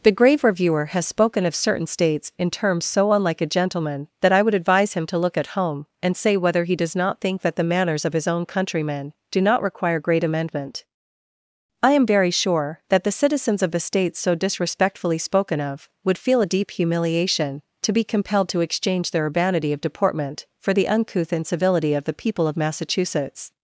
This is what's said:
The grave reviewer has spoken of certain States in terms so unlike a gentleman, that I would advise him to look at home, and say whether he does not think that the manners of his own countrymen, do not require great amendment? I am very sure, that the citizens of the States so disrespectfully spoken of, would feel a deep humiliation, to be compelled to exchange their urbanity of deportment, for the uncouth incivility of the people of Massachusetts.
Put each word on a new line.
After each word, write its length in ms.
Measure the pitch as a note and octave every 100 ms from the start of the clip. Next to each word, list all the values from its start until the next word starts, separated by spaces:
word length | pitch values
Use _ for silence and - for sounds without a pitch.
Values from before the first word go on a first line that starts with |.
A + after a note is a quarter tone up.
The 80 | A3
grave 320 | G3 B3 D4
reviewer 420 | A#3 F3+ F3 D#3
has 200 | D3+ F#3
spoken 400 | - - G#3+ G#3+
of 80 | F3+
certain 320 | - - -
States 460 | D#3+ - E3 D3+ - -
in 100 | F3
terms 360 | - G3+ E3+
so 280 | - G#3 G3+
unlike 260 | G#3 F#3 D#3+
a 160 | D#3
gentleman, 520 | F3+ F#3 F3+ D#3 C#3+ D3 _
that 100 | F#3
I 100 | F#3+
would 140 | G#3+
advise 380 | G3+ E3+ F#3 G3+
him 120 | F3+ D#3+
to 100 | E3+
look 200 | F3 E3
at 160 | C#3+
home, 320 | - F3 C#3+ D3 _
and 160 | F#3 F3+
say 200 | A3 G3+
whether 260 | F3 E3+
he 120 | E3+
does 200 | E3+ E3
not 260 | F#3 F#3 -
think 220 | F#3+ F#3+
that 120 | F3
the 80 | -
manners 400 | E3+ F3+ F3+ D3+
of 100 | E3
his 140 | D#3+ E3+
own 200 | E3+ E3+
countrymen, 680 | G3 F#3+ E3 D3+ C#3+ C#3+ _ _
do 120 | -
not 200 | F#3+ B3
require 380 | G3 - F3 E3
great 240 | E3 E3
amendment? 600 | E3 D#3+ E3 D3 C#3 - _ _ _ _ _ _ _ _ _ _
I 80 | B3+
am 160 | C#4+ A3+
very 240 | G3+ F3+
sure, 500 | E3+ G3 E3 C#3+ D#3 _
that 140 | F#3
the 80 | G#3
citizens 500 | - C#4+ D4 - G3+
of 80 | F3+
the 100 | E3+
States 400 | - F#3+ F3+ -
so 140 | F3+
disrespectfully 840 | E3+ G3 - F3 - F#3+ - F3 D#3+
spoken 420 | - F#3+ G3 D3+
of, 260 | C#3+ C#3 - _
would 140 | F#3 F#3
feel 240 | - B3+
a 60 |
deep 260 | F3+ F#3+ G3+
humiliation, 880 | - E3+ E3+ E3 E3 F#3 - C#3+ C3+ _ _
to 100 | -
be 140 | G#3
compelled 420 | G#3+ G#3+ - G#3 F#3+
to 120 | F3
exchange 500 | E3 - G3 F#3 F3
their 140 | E3
urbanity 480 | D3+ E3 F#3 F3 D3
of 80 | D3
deportment, 680 | D#3 - - D#3 C#3+ D3 - _
for 120 | -
the 140 | F#3+ F#3
uncouth 460 | A3 A3+ F#3 E3
incivility 600 | D#3+ D#3+ E3 F#3 F3+ D3+
of 120 | C#3+
the 80 | C#3+
people 340 | - A3+ G3+ D#3+
of 80 |
Massachusetts. 960 | D#3 D#3 - E3 - F3+ D#3+ C3+ - - _ _